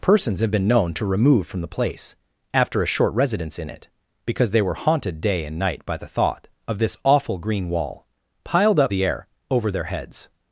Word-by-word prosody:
Persons 180 - +4
have 110 0 +2
been 100 -2 +1
known 105 -8 +3
to 90 - -1
remove 105 - +4
from 90 - -6
the 85 - -6
place, - - -2 0.4
after - - +2
a - - -1
short - - +2
residence 105 - 0
in 80 -2 -7
it, - - -14 0.4
because 120 0 +1
they 115 0 +4
were 95 - 0
haunted 105 - -1
day 90 -6 0
and 80 +2 -8
night 95 -3 -2
by - - -3
the - - -11
thought - - -1 0.2
of 110 -3 -4
this 110 -1 +2
awful 140 -6 +3
green 100 -1 -3
wall, 85 -5 -4 0.4
piled 200 +1 +3
up 135 -8 +3
the 95 -1 -1
air 95 - -2 0.2
over 115 -4 +1
their 95 - -3
heads. - - -4
105 Hz, 210 wpm, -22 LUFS, 90-125 Hz, 0.4 s, Persons